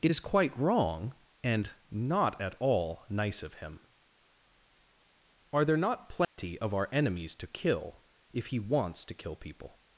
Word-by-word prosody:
It 160 - +6
is 165 - +5
quite 190 -11 +3
wrong, 145 - +2 0.3
and 110 -4 +1 0.2
not 130 - +1
at 95 -1 -3
all 85 -11 +2
nice 105 0 0
of 75 - -10
him. - - -13 1.7
Are 150 +1 +5
there 155 0 +5
not 240 +8 0
plenty 95 - -2
of 110 -2 -2
our 100 0 +1
enemies 90 - +1
to - - -9
kill, - - -2 0.3
if 120 -2 -3
he 125 -1 -2
wants 110 - 0
to - - -8
kill - - -9
people? - - -16
120 Hz, 155 wpm, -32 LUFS, 100-155 Hz, 1.7 s, It